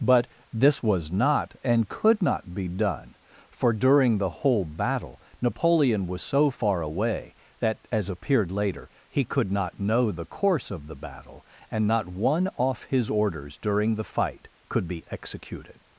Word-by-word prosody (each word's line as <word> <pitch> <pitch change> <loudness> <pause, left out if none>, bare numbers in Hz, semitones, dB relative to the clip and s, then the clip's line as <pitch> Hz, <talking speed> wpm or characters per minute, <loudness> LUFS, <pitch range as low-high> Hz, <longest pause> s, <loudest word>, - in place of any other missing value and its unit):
But 125 0 +5 0.2
this 135 +5 +4
was 95 -9 0
not 125 +10 +1
and 115 -4 +3
could 220 - +3
not 90 - -1
be 95 -2 -3
done, 90 - -3 0.4
for 120 - +2
during 130 0 +5
the 100 -2 0
whole 115 0 +1
battle 75 -1 -3 0.2
Napoleon 125 - +3
was 90 +1 -5
so 145 +2 +3
far 105 -9 0
away 95 +9 -3 0.2
that, 110 -1 -1
as 105 -4 0
appeared 95 0 0
later, 100 -1 -2 0.2
he - - 0
could 95 - -1
not 100 -2 -2
know 110 +2 +2
the 85 -1 -7
course 180 - 0
of 75 -6 -7
the 80 - -9
battle - - -13 0.2
and 110 -1 0
not 110 -3 +1
one 135 - +1
off 130 +1 -1
his 125 -4 0
orders 80 -9 -1
during 105 +1 +1
the 110 - -3
fight - - -3 0.2
could 90 - 0
be 85 -3 -6
executed. - - -9
105 Hz, 165 wpm, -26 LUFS, 90-125 Hz, 0.4 s, But